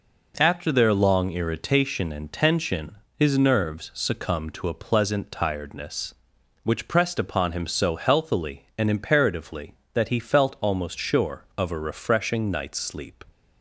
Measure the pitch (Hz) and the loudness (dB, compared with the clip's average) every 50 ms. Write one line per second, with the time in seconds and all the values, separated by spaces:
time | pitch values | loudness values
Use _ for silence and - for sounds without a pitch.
0 | _ _ _ _ _ _ _ - 147 165 180 175 - 165 139 127 117 110 104 98 | _ _ _ _ _ _ _ 2 2 2 2 2 -2 2 4 4 6 6 6 4
1 | 101 98 95 92 92 95 82 87 85 80 80 76 - - 139 139 135 - - - | 6 6 6 4 2 0 -2 -2 -2 -2 -4 -4 -2 0 2 2 2 0 -2 -4
2 | 92 82 76 76 76 76 - - - 156 165 165 - - - 80 76 - - - | -4 -4 -4 -6 -8 -10 -4 0 2 2 2 2 0 -2 -4 -4 -4 -8 -14 -20
3 | _ _ _ _ 151 147 139 135 135 135 131 107 87 78 78 80 - - - - | _ _ _ _ 0 2 4 4 4 4 4 4 2 -2 -6 -10 -14 -16 -10 -8
4 | - - 117 - - - 87 80 80 78 - - - 85 80 - - - 117 107 | -4 -4 -4 -4 -2 -2 -2 -2 -2 -6 -8 -6 -6 -6 -6 -6 -2 2 2 2
5 | 107 95 104 101 92 - - - 90 80 76 73 73 71 - 69 73 73 - - | 2 2 -2 -4 -4 -6 -4 -2 -2 -2 -2 -4 -8 -10 -10 -12 -12 -10 -10 -10
6 | - - - _ _ _ _ _ _ _ _ _ _ 110 113 - - - - 175 | -10 -10 -14 _ _ _ _ _ _ _ _ _ _ -2 -2 -2 -2 0 2 2
7 | 175 170 - - 92 - - 98 90 87 85 87 85 80 - - 101 87 82 80 | 2 2 -2 -4 -6 -2 0 0 0 0 -2 -4 -4 -4 -2 0 0 0 0 0
8 | - - 139 156 156 - 120 92 80 73 69 - _ _ _ - 110 107 104 101 | 2 2 2 2 2 0 -2 -2 -2 -4 -8 -12 _ _ _ -2 0 0 0 -2
9 | - - 156 147 139 110 85 82 - - - 76 73 65 _ _ _ _ _ 117 | 0 2 4 4 4 2 0 -2 -10 -10 -12 -12 -12 -12 _ _ _ _ _ -2
10 | 110 - 127 120 - - - 147 135 131 - _ - 104 98 92 87 85 - - | 0 0 -2 -4 -2 2 4 4 4 2 0 _ 0 0 0 0 -2 -4 -6 -8
11 | - - - 135 101 76 67 - _ _ _ - 95 82 87 78 78 78 76 - | -4 0 2 2 2 0 -4 -10 _ _ _ -4 -2 -2 -2 -4 -4 -6 -8 -6
12 | - - 117 110 - - 117 113 110 101 90 76 71 69 - - - - - 82 | 0 0 0 0 0 -2 -2 -2 -2 -2 -2 -4 -4 -6 -8 -8 -8 -8 -8 -10
13 | 69 58 _ _ - - _ _ _ _ _ _ | -12 -12 _ _ -20 -20 _ _ _ _ _ _